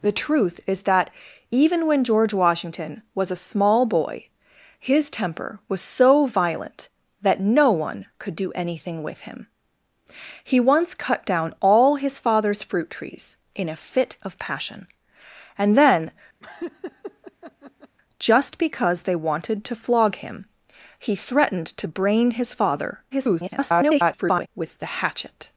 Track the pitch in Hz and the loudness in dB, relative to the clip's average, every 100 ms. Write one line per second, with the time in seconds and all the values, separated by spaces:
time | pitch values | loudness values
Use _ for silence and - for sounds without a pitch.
0 | 208 202 - 302 185 - - 190 - 185 | -2 -2 0 0 0 -2 -6 -4 0 0
1 | - - - - _ 247 311 339 320 285 | 0 -10 -20 -20 _ 2 4 4 2 2
2 | 240 214 220 196 175 170 170 165 156 113 | 2 2 2 2 2 2 -6 -8 -10 -12
3 | _ - 190 180 - 202 202 226 247 170 | _ -4 -2 0 0 2 4 4 4 0
4 | 139 57 - _ _ _ - _ - 285 | 0 -8 -14 _ _ _ -20 _ 0 0
5 | - - 185 160 - 208 _ 185 - - | 0 -4 -6 -6 -10 -12 _ -4 -2 4
6 | 254 285 277 196 175 156 - - - _ | 4 6 4 0 0 -4 -10 -14 -18 _
7 | _ _ 196 - 196 254 285 170 151 101 | _ _ 0 2 2 4 4 2 -2 -8
8 | - _ - 165 190 - 175 165 180 165 | -14 _ -10 -6 -6 -4 -6 -6 -8 -8
9 | 151 - - - - _ _ _ _ _ | -8 -10 -16 -16 -18 _ _ _ _ _
10 | _ - - - - 254 240 302 349 - | _ -20 -20 -20 0 4 4 4 2 -6
11 | - - - 175 160 - 196 214 262 285 | -2 -2 0 -2 -2 0 4 6 6 2
12 | 277 - 233 220 208 208 - 185 - - | -2 -2 0 0 0 -4 -4 -6 -6 -10
13 | - - - - _ - 170 160 - 262 | -12 -12 -14 -14 _ -8 -8 -8 -4 -2
14 | 254 - 190 - - 139 - - 185 _ | -2 -6 -12 -12 -8 -6 -8 -10 -20 _
15 | _ _ - - - - 208 214 285 175 | _ _ -20 -20 -18 -2 2 6 6 4
16 | 160 _ - _ - - 320 _ 349 _ | -2 _ -20 _ -20 -12 -12 _ -16 _
17 | - _ - _ 339 _ 277 _ - _ | -20 _ -20 _ -20 _ -20 _ -20 _
18 | _ _ - 220 - - 320 - 180 175 | _ _ 2 4 2 -2 -4 0 -2 0
19 | - 175 156 156 - 208 - 226 - 240 | -2 -2 -2 -4 -4 -6 -6 -10 0 2
20 | 214 - - 92 - _ _ _ - _ | 2 0 -12 -14 -16 _ _ _ -20 _
21 | - 196 - 262 294 185 160 - 165 170 | -6 -6 0 0 2 0 -6 -8 -8 -2
22 | 190 220 240 226 240 - 196 143 - - | 0 2 2 0 -6 -2 -2 0 -6 -10
23 | _ 269 254 170 180 - - 170 285 302 | _ -2 0 0 -2 -4 0 2 4 4
24 | 175 - 175 202 - - 160 - 160 - | 2 0 0 0 -2 -8 -10 -8 -10 -6
25 | 156 - - _ - | -6 -6 -12 _ -20